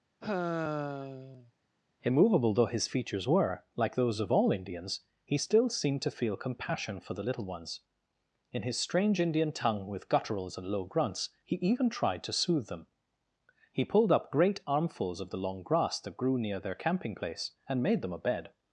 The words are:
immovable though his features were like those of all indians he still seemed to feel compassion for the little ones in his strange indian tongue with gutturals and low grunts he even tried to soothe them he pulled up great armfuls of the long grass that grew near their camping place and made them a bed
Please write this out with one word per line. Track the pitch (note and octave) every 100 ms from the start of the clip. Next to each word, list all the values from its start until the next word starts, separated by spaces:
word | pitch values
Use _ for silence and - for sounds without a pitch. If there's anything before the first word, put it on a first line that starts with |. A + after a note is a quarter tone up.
| _ _ - F#3+ E3+ E3 D#3+ D3+ C#3+ C#3 C3+ C3+ C3+ B2+ A#2+ _ _ _ _ _
immovable | B2 C3 A3+ F3+ A#2
though | G2+ A#2+
his | A2+ -
features | - - G2 F#2
were | F3+ A2+ F2+ _ -
like | A2
those | - B2 G#2+
of | F#2+
all | C#3+ A#3+
indians | G#2 F#2 F2 F#2 - _ _
he | _
still | D3 - A3 B3
seemed | - D3 C#3
to | C#3+
feel | - A2+ G2
compassion | B2+ A#2 - D#3+ - F#2+
for | -
the | G2+
little | G#2 B2+
ones | F#2+ F2 D#2+ - _ _ _ _ _ _ _
in | B2
his | A#2+ A#2+
strange | - F3 G#3+ F#3
indian | E3+ D#3 D#3
tongue | D3+ A#2+ G#2+ F#2+
with | G2 -
gutturals | C#3+ - G2+ F#2 F#2
and | F#2
low | G2+
grunts | F2+ D#3+ B2 F#2 - _
he | _ -
even | F3+ A#3+ B3
tried | - A2 F2+
to | -
soothe | - - D#3+ A2
them | F2 D#2 _ _ _ _ _ _ _ _
he | -
pulled | B2+ G3+ A3
up | D3+ -
great | C#3 F#3 G3
armfuls | - C#3+ E3 - F#2+ F2+
of | F2+
the | F#2+
long | F#2+ F#2+
grass | F2 E3 A2+ -
that | G2+ F#2
grew | B2+ C3
near | G#2+ G2
their | G2
camping | F#2 D#3+ F3+ A#2+
place | F#2+ E2+ E2 - _ -
and | C3
made | C#3+ A3
them | F#2+
a | E2+
bed | B2 G2 D#2+ _ _